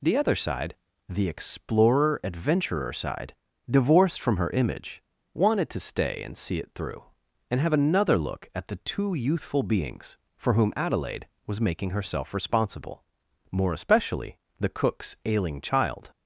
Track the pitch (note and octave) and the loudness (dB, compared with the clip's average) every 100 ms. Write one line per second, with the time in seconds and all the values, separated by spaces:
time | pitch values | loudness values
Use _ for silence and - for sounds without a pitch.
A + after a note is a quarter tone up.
0 | D3 A#3+ - G2+ - C2 D#2+ - _ _ | 2 2 2 0 -2 -2 -4 -8 _ _
1 | - F2+ F#2+ - - - - A2 A2+ C3 | -6 -2 0 -2 -8 -8 -2 4 6 6
2 | D3+ D3 F#2+ E2+ G2+ F3+ - E2 B1 - | 2 0 -4 -4 0 0 0 -2 -4 -4
3 | C#2+ - - - _ _ - C3+ B2+ E3 | -6 -6 -10 -14 _ _ 2 2 6 6
4 | F#3 - - F#2 F2 A#2 A#2 - - - | 6 2 0 2 2 2 0 -2 -10 -18
5 | _ _ _ - G3 A3 E3 F#2 - - | _ _ _ 0 2 2 -2 -4 -4 -2
6 | D2 G1+ G1+ - - E2+ - - D2 - | -2 -2 -8 -6 -4 -4 -4 -8 -8 -8
7 | - _ _ _ _ B2 D#3+ D3+ C#3+ F#3 | -16 _ _ _ _ -2 2 2 4 2
8 | G3 G2+ C#2+ G1+ - F2+ - G2+ - - | 4 2 2 -6 -10 -10 -8 -8 -6 -4
9 | G3+ E3+ A#2+ E3 - C#3+ G2+ G#2 C2+ G1+ | -2 -2 0 -2 0 -2 2 0 0 -8
10 | - - _ _ C3 A2 G#2+ - E3+ G#2 | -18 -20 _ _ 2 4 4 2 -2 -2
11 | B1+ A1+ - _ - G#2 G#2+ E2 F#2+ G2 | -2 -8 -12 _ -8 -2 0 0 -2 -4
12 | F#2+ C#2+ C2 G2 - A2+ A2 - - - | -2 -4 -4 -6 0 0 0 -4 -10 -14
13 | _ _ _ _ _ F#2+ F#2+ D#2 - A3+ | _ _ _ _ _ 0 0 0 2 2
14 | - C#2+ G#1+ - _ _ F#2+ - C3 - | 2 -6 -6 -12 _ _ -4 0 0 0
15 | - - A2 G#2+ F2 C#2+ - C3+ F#2 - | -10 -6 -2 0 0 -4 -2 0 0 -4
16 | - _ | -14 _